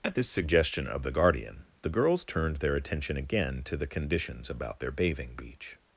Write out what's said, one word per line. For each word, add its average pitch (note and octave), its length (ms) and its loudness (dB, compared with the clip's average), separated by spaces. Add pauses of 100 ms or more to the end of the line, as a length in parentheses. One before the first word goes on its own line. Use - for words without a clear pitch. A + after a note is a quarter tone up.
At - 120 -2
this B2 160 2
suggestion D#2+ 580 4
of C2 160 -4
the C2+ 80 -2
Guardian, C2+ 540 2 (160)
the - 80 -4
girls D3+ 340 2
turned D#2+ 340 0
their D2 200 2
attention C#2+ 400 -2
again C#2 480 -2
to - 100 -4
the C#2+ 120 -4
conditions D2 640 -4
about A#1+ 300 -8
their C2 140 -4
bathing C#2+ 440 -2
beach. - 420 -14 (180)